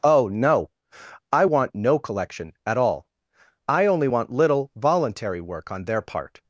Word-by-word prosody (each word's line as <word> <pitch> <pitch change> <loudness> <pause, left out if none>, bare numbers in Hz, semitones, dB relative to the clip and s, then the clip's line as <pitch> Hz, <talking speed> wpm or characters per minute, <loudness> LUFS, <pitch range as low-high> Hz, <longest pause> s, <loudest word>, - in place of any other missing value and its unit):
"Oh, 145 -5 +6
no, 105 +2 +2 0.6
I 190 - +5
want 145 - +2
no 115 +9 +2
collection 90 - -7
at 110 +3 -1
all. 125 - 0 0.6
I 190 - +3
only 165 -9 +2
want 120 -3 -1
little 140 0 +2
voluntary 135 - 0
work 90 +2 -11
on 95 -1 -8
their 110 +2 -2
part." - - -10
125 Hz, 155 wpm, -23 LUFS, 100-150 Hz, 0.6 s, Oh